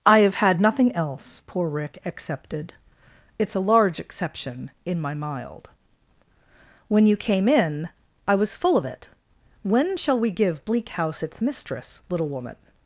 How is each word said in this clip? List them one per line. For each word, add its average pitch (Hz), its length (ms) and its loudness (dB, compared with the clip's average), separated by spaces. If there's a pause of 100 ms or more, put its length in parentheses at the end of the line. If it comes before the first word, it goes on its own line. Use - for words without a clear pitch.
I 214 140 8
have 202 160 6
had 185 240 2
nothing 220 360 4
else, 151 500 -6
poor 175 240 -4
Rick 147 360 -6
excepted - 680 -8 (680)
it's - 140 -2
a 196 40 2
large 196 400 4
exception 131 720 -8 (160)
in 175 160 -4
my 147 140 -6
mild. 143 560 -10 (1160)
When 214 180 6
you 208 100 4
came 196 320 0
in, 165 400 2 (380)
I 202 80 4
was 202 180 -2
full 349 240 2
of 156 80 0
it. - 240 -10 (540)
When 285 340 0
shall 269 220 0
we 226 100 0
give 180 340 -2
Bleak 233 260 -4
House 160 340 -4
its - 180 -8
mistress, - 680 -6
little 165 220 -2
woman?" 123 260 -8 (300)